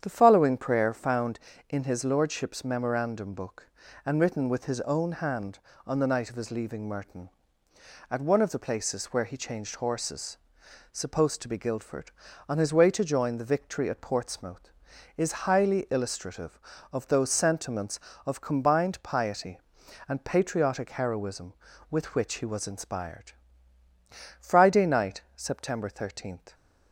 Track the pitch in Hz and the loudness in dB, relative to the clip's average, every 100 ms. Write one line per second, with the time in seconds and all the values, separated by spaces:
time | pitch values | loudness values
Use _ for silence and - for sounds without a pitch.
0 | 196 - 233 208 143 127 - 117 110 113 | -12 6 8 10 6 2 2 4 2 0
1 | 139 123 120 113 - - _ 143 131 123 | -2 0 -2 -6 -16 -20 _ -4 -2 -2
2 | 131 139 156 - 131 - 131 123 123 120 | 0 2 0 -2 -6 -6 -4 -2 0 0
3 | 117 110 101 98 92 - _ _ - - | -2 -6 -8 -8 -10 -12 _ _ -20 -10
4 | - 151 175 151 127 123 - 123 - 151 | -2 4 4 2 0 0 -2 -4 0 -2
5 | 170 165 156 123 101 - - - - 135 | -2 -4 -4 -4 -8 -12 -20 -20 -4 0
6 | 135 127 113 120 110 117 113 113 107 101 | 2 0 -2 -8 -6 -6 -6 -6 -6 -8
7 | 95 90 90 _ _ _ _ _ - - | -10 -16 -18 _ _ _ _ _ -20 -20
8 | - 127 143 202 208 139 - 113 - 98 | -8 -4 2 4 2 -2 -4 -4 -4 -6
9 | - 123 110 131 - 113 104 - 120 117 | -4 -2 -2 -6 -8 -8 -8 -6 -4 -4
10 | - 69 - - _ _ - - - - | -6 -8 -12 -14 _ _ -20 -20 -16 -10
11 | 139 156 151 - 120 113 120 110 - 69 | -4 2 2 0 -8 -4 -2 -4 -6 -14
12 | - _ - - - 147 156 156 175 190 | -14 _ -20 -20 -4 0 4 6 6 6
13 | 175 143 120 117 117 143 _ - 120 - | 0 2 0 -2 0 -2 _ -4 -2 -4
14 | - 127 - - 92 90 - _ - - | -2 -2 -2 -10 -12 -14 -20 _ -20 -20
15 | - - 160 - - 190 196 196 - 131 | -16 -4 -4 -2 2 4 4 0 0 -2
16 | 123 - 92 90 82 _ - - - 131 | -2 -6 -10 -10 -12 _ -20 -20 -10 -10
17 | - 139 131 - 165 160 - 113 101 - | 2 2 4 2 2 0 -2 -6 -6 -10
18 | - - - 135 - 143 135 156 180 180 | -14 -10 -8 -8 -2 2 4 4 2 -6
19 | - 131 113 101 92 87 _ _ - - | -4 -2 -2 -4 -12 -16 _ _ -20 -20
20 | - 139 - 180 190 175 143 127 120 - | -8 -8 0 0 2 0 0 0 -8 -4
21 | 123 110 101 - 92 - - - - 156 | -2 -2 -6 -8 -16 -18 -20 -20 -4 -4
22 | - 135 107 - 113 107 - 101 - 92 | -2 -2 -2 -4 -4 -6 -6 -10 -8 -6
23 | 85 82 - - _ _ _ _ _ _ | -8 -12 -20 -20 _ _ _ _ _ _
24 | _ - - - - 175 196 202 180 127 | _ -20 -20 -20 4 8 8 8 4 2
25 | 98 - _ - - - - 117 101 - | 0 -6 _ -12 -8 -6 -6 -6 -6 -8
26 | 101 - 104 87 - _ _ _ _ | -10 -8 -12 -12 -16 _ _ _ _